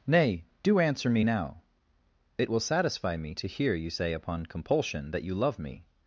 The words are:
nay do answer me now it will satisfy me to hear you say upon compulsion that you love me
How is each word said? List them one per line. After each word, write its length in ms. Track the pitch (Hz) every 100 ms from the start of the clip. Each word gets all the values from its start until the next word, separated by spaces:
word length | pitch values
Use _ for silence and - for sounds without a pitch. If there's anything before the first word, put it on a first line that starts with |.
| -
nay 380 | 170 143 87 - _
do 160 | 190 202
answer 300 | 160 135 123
me 140 | 113
now 400 | 110 113 73 73 _ _ _ _ _ _ _ -
it 120 | 117
will 120 | 113
satisfy 580 | - 160 170 - 95 82
me 160 | 78
to 140 | - 95
hear 260 | - 143
you 160 | 85 82
say 240 | - 87
upon 320 | 80 - 85 82
compulsion 640 | 82 - 151 - 78 73
that 120 | 82
you 100 | 90
love 240 | 92 135 131
me 280 | 73 71 _ _